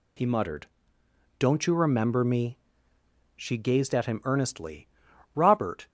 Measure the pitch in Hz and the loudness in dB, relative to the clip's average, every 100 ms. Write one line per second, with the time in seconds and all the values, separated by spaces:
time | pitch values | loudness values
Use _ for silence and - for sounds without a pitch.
0 | _ - 123 120 92 73 - _ _ _ | _ -6 -2 0 -2 -6 -14 _ _ _
1 | _ _ _ _ 127 147 - 170 160 120 | _ _ _ _ 2 2 0 2 2 2
2 | 117 123 120 123 120 - _ _ _ _ | 2 2 2 0 -2 -8 _ _ _ _
3 | _ _ _ - - 120 107 127 135 127 | _ _ _ -16 -6 -4 0 0 2 -2
4 | 120 113 135 139 127 - 82 73 - _ | -2 -4 -2 -2 -2 -6 -12 -14 -20 _
5 | _ - _ 143 180 208 92 - - | _ -20 _ 2 4 4 0 -8 -14